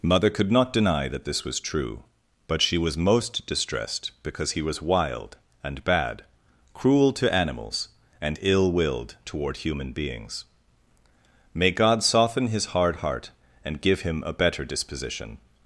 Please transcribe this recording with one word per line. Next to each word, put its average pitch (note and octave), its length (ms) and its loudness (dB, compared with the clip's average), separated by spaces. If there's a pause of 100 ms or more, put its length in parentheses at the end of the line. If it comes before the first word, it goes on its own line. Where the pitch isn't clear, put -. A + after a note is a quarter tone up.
Mother F2+ 280 6
could G2+ 200 0
not B2 220 4
deny E2+ 360 2
that C2+ 160 -8
this C#2+ 200 -6
was B1+ 140 -4
true; A#1+ 440 -6 (440)
but D#2+ 120 0
she - 160 2
was E2 220 0
most G2+ 480 2
distressed - 640 -6 (140)
because - 300 -6
he D#2+ 100 -2
was D2+ 180 -4
wild D2+ 560 -2 (260)
and C#2 200 -8
bad, C2+ 400 0 (500)
cruel C#3 400 4
to C3 180 0
animals, C2+ 580 -2 (300)
and D2+ 220 -4
ill F#2+ 300 4
willed C#2 440 0 (100)
toward C#2+ 300 -4
human C#2 360 -4
beings. A#1+ 520 -8 (1080)
"May F2+ 200 4
God A2 320 4
soften A#2 440 2
his A2 180 -2
hard F2 320 0
heart C2+ 340 -6 (340)
and D2+ 160 -6
give F#2+ 220 2
him D#2+ 240 -2
a D#2 80 -6
better E2+ 320 0
disposition!" B1+ 720 -8 (260)